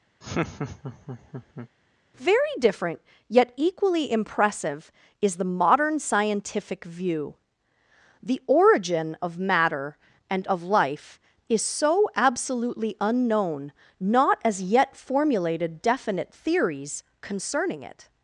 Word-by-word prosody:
Very 390 +5 +4 0.2
different 185 -8 0 0.3
yet 245 +2 +5
equally 340 - 0
impressive 205 -8 -1 0.3
is 200 -4 +1
the 195 - -3
modern 255 - +3
scientific 205 -4 -2
view. 170 -4 -5 0.9
The 255 +1 -3
origin 180 - +4
of 175 -1 -6
matter 165 -6 +1 0.3
and 190 0 -3
of 190 -3 -1
life 170 -7 0 0.3
is 225 -3 +2
so 345 +8 +2
absolutely 240 -4 0
unknown 205 - 0 0.3
not 250 - +3
as 210 -4 0
yet 255 +8 +2
formulated 175 - -1
definite 230 -7 -1
theories 150 - -2 0.2
concerning 285 - -4
it. - - -18
210 Hz, 95 wpm, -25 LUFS, 175-255 Hz, 0.9 s, yet